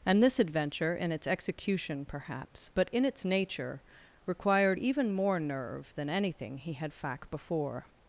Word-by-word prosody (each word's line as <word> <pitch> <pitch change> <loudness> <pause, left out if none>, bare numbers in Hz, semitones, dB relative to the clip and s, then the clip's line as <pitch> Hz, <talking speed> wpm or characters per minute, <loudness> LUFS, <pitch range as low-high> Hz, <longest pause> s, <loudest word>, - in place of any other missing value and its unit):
And 190 +3 +7
this 255 +1 +7
adventure, 160 -3 +2
in 175 -1 -1
its 155 -2 -4
execution, 175 -5 -1
perhaps, 140 -2 -10
but 185 -1 +3
in 245 +3 +3
its 260 -7 -1
nature, 185 -9 0 0.4
required 195 +1 +4
even 260 0 +2
more 190 -1 +2
nerve 135 -5 -5
than 145 -1 -3
anything 175 -7 -2
he 160 +4 -7
had 155 0 -6
fac 145 0 -7
before. 155 -1 -4
170 Hz, 155 wpm, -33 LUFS, 145-195 Hz, 0.4 s, And